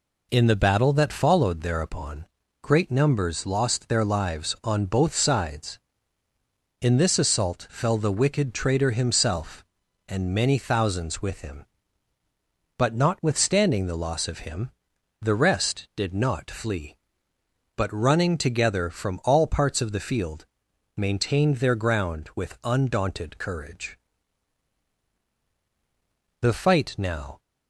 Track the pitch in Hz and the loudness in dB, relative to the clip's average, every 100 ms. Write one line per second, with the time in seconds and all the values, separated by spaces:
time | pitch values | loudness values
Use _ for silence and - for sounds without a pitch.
0 | _ _ _ 127 117 107 98 101 131 143 | _ _ _ 4 4 6 4 4 4 4
1 | 151 - 139 180 104 82 85 82 78 71 | 0 2 2 4 2 0 -4 -4 -4 -6
2 | 71 76 78 _ _ _ - 147 - 123 | -8 -12 -14 _ _ _ 2 2 2 2
3 | 151 117 87 80 98 98 123 - - 113 | 2 2 0 -2 -4 -2 0 -2 -2 0
4 | 104 104 92 80 - - 117 107 98 117 | 2 0 -2 -4 -8 -6 -2 -2 0 2
5 | 160 - - 123 80 76 - - _ _ | 2 2 0 0 -2 -8 -14 -18 _ _
6 | _ _ _ _ _ _ _ _ 123 123 | _ _ _ _ _ _ _ _ 2 4
7 | 185 - 143 - 92 87 - - 117 113 | 4 2 2 0 0 -4 -14 -4 -2 0
8 | 104 98 139 147 139 - 135 131 135 117 | 0 2 0 0 -4 -2 0 2 2 2
9 | 123 - 120 87 78 - _ _ _ _ | 2 2 0 -2 -6 -18 _ _ _ _
10 | - 95 92 98 127 139 - 120 110 87 | -8 -4 -2 0 2 0 2 2 2 -2
11 | 82 - 101 95 73 71 - _ _ _ | -6 -6 -6 -8 -14 -16 -20 _ _ _
12 | _ _ _ _ _ _ _ - 120 113 | _ _ _ _ _ _ _ -2 -2 2
13 | 147 196 160 - - 196 208 107 92 82 | 0 2 -2 0 0 2 2 2 -2 -4
14 | 82 82 - 80 - 82 123 _ _ _ | -4 -4 -6 -8 -10 -8 -8 _ _ _
15 | _ _ 110 104 170 - - - - - | _ _ -2 2 2 2 -4 -6 -12 -6
16 | 98 95 127 104 - - 113 92 73 _ | -4 -2 -2 -2 -8 -10 -6 -6 -8 _
17 | _ _ _ _ _ _ _ - 104 107 | _ _ _ _ _ _ _ -6 -4 0
18 | 123 160 175 165 131 120 117 95 87 - | 2 4 2 0 0 2 0 0 -4 -4
19 | 104 92 - 147 160 - 139 - 117 101 | -6 -4 2 2 4 2 0 0 -4 -4
20 | - 127 85 78 - _ _ _ _ - | -4 -4 -4 -8 -18 _ _ _ _ -2
21 | 98 98 - 143 151 131 127 117 113 113 | 0 0 0 2 2 2 0 2 2 2
22 | 90 80 - - 87 - 117 127 131 110 | 0 -4 -8 -8 -8 -8 -2 0 2 0
23 | 95 - 80 - - 85 - 92 - - | -2 -4 -12 -8 -8 -8 -10 -14 -14 -14
24 | _ _ _ _ _ _ _ _ _ _ | _ _ _ _ _ _ _ _ _ _
25 | _ _ _ _ _ _ _ _ _ _ | _ _ _ _ _ _ _ _ _ _
26 | _ _ _ _ 120 - 185 175 - - | _ _ _ _ 0 2 4 4 2 -4
27 | 95 80 69 73 _ _ | -4 -4 -10 -16 _ _